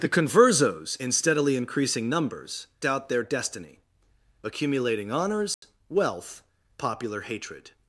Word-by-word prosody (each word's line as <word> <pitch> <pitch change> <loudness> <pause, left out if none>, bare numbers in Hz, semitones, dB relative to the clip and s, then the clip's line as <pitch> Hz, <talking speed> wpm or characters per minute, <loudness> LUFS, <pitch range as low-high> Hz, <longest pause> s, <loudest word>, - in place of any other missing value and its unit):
The - - 0
Conversos, 170 - +5
in 125 -1 -4
steadily 145 -1 +3
increasing 125 -2 -1
numbers, - - -4 0.2
out 135 0 0
their 120 - 0
destiny, 110 - -5 0.6
accumulating 115 -3 -2
honors, 200 - -2 0.2
wealth - - -2 0.4
popular 105 -3 -5
hatred. 110 -2 -10
135 Hz, 105 wpm, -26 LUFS, 115-155 Hz, 0.6 s, Conversos